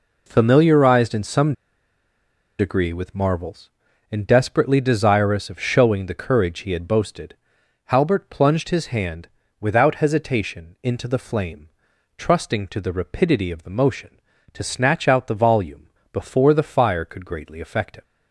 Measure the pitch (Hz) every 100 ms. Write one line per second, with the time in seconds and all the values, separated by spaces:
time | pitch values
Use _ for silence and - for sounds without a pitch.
0 | _ _ _ 123 113 135 165 151 135 123
1 | 117 110 101 - 151 139 _ _ _ _
2 | _ _ _ _ _ - 98 95 87 85
3 | 90 98 95 90 85 - _ _ _ _
4 | _ 107 101 123 - - 127 135 127 110
5 | 104 101 101 101 - - - - 120 98
6 | 92 - - 127 87 82 95 85 87 110
7 | 101 - 80 - _ _ _ _ _ 127
8 | 156 196 _ - 143 160 - 175 - 117
9 | 90 80 - _ _ _ 107 110 143 -
10 | 151 147 - 123 95 - 82 _ 127 123
11 | 123 127 - 113 90 80 78 _ _ _
12 | _ - - 175 - 110 98 110 90 90
13 | 87 - 175 123 90 80 - 101 135 -
14 | - _ _ _ _ - - - 127 160
15 | - 131 - 107 117 113 82 - _ _
16 | _ - - 135 139 151 147 - 117 87
17 | 82 95 90 80 73 80 82 113 - -
18 | _ _ _